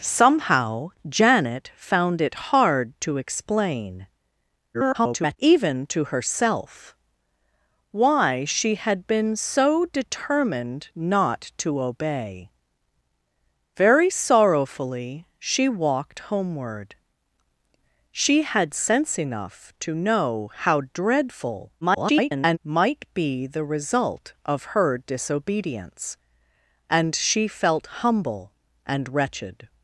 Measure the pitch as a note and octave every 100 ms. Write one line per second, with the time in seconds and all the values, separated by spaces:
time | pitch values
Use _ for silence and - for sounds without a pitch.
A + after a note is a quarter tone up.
0 | - - A#3+ D#4 - C#3 A2+ A2+ D#3+ _
1 | D#3 C3+ A3 B3 B2 B2 - _ - F#3
2 | F3 E3+ D3+ - - C4+ A3 C3+ A#2 -
3 | - C#3 - - - G#3+ G3 B2+ G2+ F#2
4 | F#2+ _ _ _ _ _ _ - C4 C4+
5 | A#3 - D#3 - D4 E4+ F#3 C3 C#3 E3+
6 | C#3+ C3 - - A#3 D3 - - - _
7 | _ _ _ _ _ _ _ _ _ G3+
8 | B3+ D4 E3 B2+ D3 - A3 G#3 A3+ F#3+
9 | - A3 A3 G#3+ - - C#4 D#4+ F4 C4+
10 | B3 - - D4 B3+ B2+ A#2+ C3 - E3
11 | E3+ G3+ D#3+ A#2 - - E3+ C#3+ B2+ B2
12 | D#3 C#3+ G#2+ F#2 F2+ _ _ _ _ _
13 | _ _ _ _ _ _ _ - G3 C#4
14 | F4+ - - A#3+ G#3 D3+ C3+ - C3 B2
15 | B2 C#3+ - _ - - C4+ G#3 D#3 C3
16 | D3 - - G3+ F#3 D#3 A#2+ G#2+ G2 -
17 | _ _ _ _ _ _ _ _ _ _
18 | _ - - C#4+ D4 A3 D#3+ - - A#3+
19 | D4+ - C#3+ A2 F#2 - - _ - D#3+
20 | G3 A3 C#3 A2 G#2 - F#3 D3+ C3+ -
21 | G3 C4+ B3+ - B2+ G2 - _ E3+ F#3+
22 | G3 D4 C#4 C#3 D#3 E3 D3+ D#3+ G3+ D4
23 | - - D3+ B2+ C3 D#3 D3+ D3+ D3 B3
24 | F3 G2 - _ - C#3+ - G#3+ E3 B2+
25 | - B2+ - D3 C#3+ G#3 F#3 A2+ F2 -
26 | - - _ _ _ _ _ _ _ E3
27 | E3 - - G#3+ G#3+ - F3+ D#3 - -
28 | A#3+ A3 D3 G#2 F#2 _ _ _ - C#3
29 | B2+ C#3 C#3 - F#2+ F#2 - _